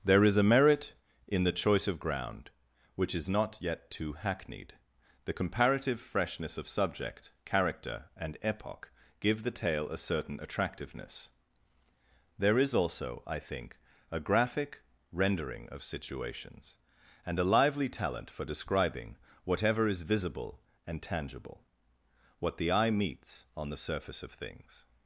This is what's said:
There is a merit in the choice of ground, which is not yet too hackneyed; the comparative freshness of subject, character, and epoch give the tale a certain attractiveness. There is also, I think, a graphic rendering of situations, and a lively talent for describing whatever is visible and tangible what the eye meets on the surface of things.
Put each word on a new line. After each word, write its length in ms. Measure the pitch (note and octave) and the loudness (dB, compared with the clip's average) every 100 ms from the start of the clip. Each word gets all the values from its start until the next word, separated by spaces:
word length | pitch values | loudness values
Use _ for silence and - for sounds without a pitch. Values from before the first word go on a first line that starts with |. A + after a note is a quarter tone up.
There 200 | F#2+ G2 | 8 8
is 120 | G#2 | 8
a 80 | G2+ | 6
merit 500 | G2+ A#2+ D3 D3 - - _ _ - | 6 8 6 4 -2 -10 _ _ -2
in 160 | F#2+ | 2
the 80 | F2+ | 2
choice 360 | F2 G#2+ G2+ - | 4 4 4 2
of 120 | E2 | -2
ground, 500 | D#2 C#2 A#1 G#1+ - _ _ _ _ | -2 -2 -4 -10 -16 _ _ _ _
which 180 | - F#2 | -2 -2
is 160 | F2 D#2 | 0 0
not 300 | G2+ G#2+ - | 0 0 -2
yet 300 | F2 E2 _ | -4 -4 _
too 220 | - D#2 | -8 -6
hackneyed; 600 | D2 G#2 F2+ - G#1+ - - _ _ _ _ | -4 -6 -6 -10 -14 -14 -20 _ _ _ _
the 140 | - - | -8 -4
comparative 600 | F2 G#2+ B2 C3+ C3+ A#2+ | -4 2 4 4 -2 -4
freshness 580 | - G2+ F2 - D#2+ - | -2 -2 0 -4 -6 -6
of 100 | - | -4
subject, 640 | - F#2+ E2 B1 - - _ | 0 0 -2 -8 -8 -20 _
character, 600 | - G2 F2+ - C2 A1 - - | -2 2 2 0 -8 -8 -10 -8
and 180 | D#2+ - | -8 -2
epoch 500 | G#2+ G#2+ - - - _ - _ | -4 -4 -10 -14 -18 _ -20 _
give 240 | G#2 A2 | 0 0
the 80 | A#2 | -2
tale 360 | - F#2 D2+ D2+ | -2 0 0 -2
a 80 | E2 | -4
certain 400 | - E2 - D2 | 0 0 -2 -8
attractiveness. 880 | D#2 - F#2+ - C#2+ - G1+ - - _ _ _ _ _ _ _ _ _ _ | -6 -2 -2 -4 -12 -10 -12 -14 -14 _ _ _ _ _ _ _ _ _ _
There 220 | - G2 A#2 | 0 4 4
is 160 | C3+ | 4
also, 480 | A#2 E2+ - C2 A#1+ - | 4 2 0 -6 -8 -6
I 100 | D#2 | -6
think, 400 | - C2+ A#1+ - _ _ _ | -6 -10 -10 -18 _ _ _
a 80 | E2 | -6
graphic 640 | D2+ G#2 B2 - C#3+ - _ _ _ | 2 2 2 -2 -6 -10 _ _ _
rendering 580 | E2+ F#2+ F#2 C#2 A1+ A#1 | 0 2 2 -2 -8 -10
of 140 | C#2+ | -6
situations, 920 | - C#2+ - C2+ A#1+ - - - - - _ _ - - | -4 -4 -6 -6 -6 -8 -14 -16 -18 -20 _ _ -20 -12
and 140 | - E2+ | -4 2
a 60 | |
lively 440 | F2+ A2+ C#3+ C#3+ C3+ | 4 6 4 2 -4
talent 440 | - E2+ A#1 - | -2 -4 -4 -10
for 120 | - | -10
describing 760 | C#2+ D2+ - F#2+ F2 B1+ A1 A1 - - | -6 -4 0 2 2 -2 -12 -16 -20 -12
whatever 440 | - F2 G#2+ A2 A2 | -2 2 2 2 2
is 140 | F2+ | 0
visible 600 | E2 G#2+ F2+ C#2 A1 - _ _ - | 0 0 0 -4 -8 -10 _ _ -8
and 120 | D#2+ | -8
tangible 640 | - E2 C#2+ C2 - - _ _ _ _ _ _ _ _ | -4 -4 -4 -10 -14 -18 _ _ _ _ _ _ _ _
what 180 | E2+ - | -4 0
the 140 | E2 | 2
eye 180 | F#2+ A2+ | 4 4
meets 560 | G#2 G2 C2 - - - | 2 0 -2 -12 -14 -12
on 140 | - D2 | -8 -4
the 80 | D2 | -4
surface 460 | - D2+ - - | -2 -4 -4 -8
of 80 | - | -8
things. 560 | - G#1 G1+ - - _ _ | -10 -12 -12 -20 -20 _ _